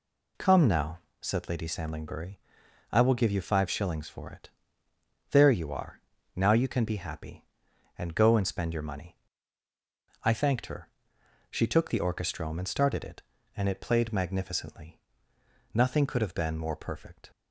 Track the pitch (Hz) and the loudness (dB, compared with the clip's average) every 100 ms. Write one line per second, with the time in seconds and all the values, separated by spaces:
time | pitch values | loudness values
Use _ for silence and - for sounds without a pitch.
0 | _ _ _ _ - 185 135 82 76 82 | _ _ _ _ 6 6 8 4 0 -6
1 | _ _ - 92 - 85 80 - 80 78 | _ _ -4 -4 -2 -4 -4 -4 -6 -6
2 | 76 78 87 98 _ _ _ _ _ 107 | -6 -8 -8 -12 _ _ _ _ _ 2
3 | 123 123 113 101 - 98 95 - 95 80 | 2 2 2 0 0 0 0 -2 -2 -4
4 | - - 78 - - _ _ _ _ _ | -6 -12 -12 -14 -20 _ _ _ _ _
5 | _ _ _ 139 147 101 73 71 - - | _ _ _ 6 6 6 -2 -6 -8 -16
6 | _ _ _ - 95 113 131 131 110 104 | _ _ _ 0 4 4 2 0 -2 -2
7 | 82 76 - 78 _ _ _ _ _ - | -6 -10 -12 -16 _ _ _ _ _ -8
8 | 87 82 110 113 95 - 85 82 76 71 | -6 4 6 6 2 -2 -4 -4 -6 -10
9 | 80 _ _ _ _ _ _ _ _ _ | -14 _ _ _ _ _ _ _ _ _
10 | _ _ 120 113 143 127 - - - _ | _ _ -2 0 0 0 -4 -10 -12 _
11 | _ _ _ _ _ - - 160 - 104 | _ _ _ _ _ -2 2 2 2 -2
12 | 90 85 90 - 80 80 95 - 139 110 | -2 -2 -8 -6 -6 -4 -6 -2 0 0
13 | 87 - _ _ _ - 98 95 - 117 | -6 -14 _ _ _ -4 -2 -2 0 0
14 | 110 101 87 95 - - - - 80 - | 2 -2 -2 -4 -4 -8 -8 -14 -18 -18
15 | _ _ _ _ _ _ _ 120 127 147 | _ _ _ _ _ _ _ 0 0 2
16 | 143 123 101 - 80 80 80 78 - 80 | 0 0 -2 -2 -2 -2 -4 -6 -6 -8
17 | - - - _ _ | -10 -20 -20 _ _